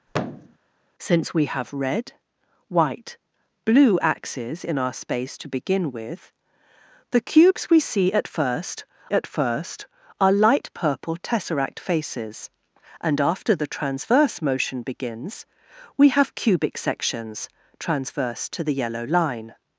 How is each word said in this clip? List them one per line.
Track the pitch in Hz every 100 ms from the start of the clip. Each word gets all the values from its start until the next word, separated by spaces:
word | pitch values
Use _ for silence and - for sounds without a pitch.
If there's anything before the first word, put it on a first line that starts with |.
| _ - - - - _ _ _ _ _
Since | - 170 147
we | 170
have | 143 143 123
red, | 139 135 175 - _ _ _ _ _ _
white, | 175 147 - - - _ _ _ _
blue | - 240 269 190
axes | 160 - - - 117 165
in | - 143
our | 127
space | - - 123 127 -
to | 139
begin | 131 - 190 165
with, | 117 113 175 - _ _ _ _ _ _ _ _
the | 240
cubes | - 311 359 - -
we | 330
see | - 202 180
at | 214 -
first | - 135 127 - - - _ -
at | 202 -
first | - 127 117 175 - - _ _ _
are | 190
light | 202 214 277 -
purple | - 160 135 - 165
tesseract | - 226 - 147 135 -
faces, | - 165 147 127 110 104 - _ _ _ _ -
and | 165 147
after | 143 190 -
the | 165 147
transverse | - 143 135 - 262 285 -
motion | 147 131 - 127
begins | 120 127 123 113 156 - - _ _ - - -
we | 277
have | 285 277
cubic | - - 180 156 -
sections | 151 - - 120 113 107 - _ _ _
transverse | - 147 135 - 127 117 -
to | -
the | 151
yellow | 135 117 117
line. | 120 175 160 120 110 - _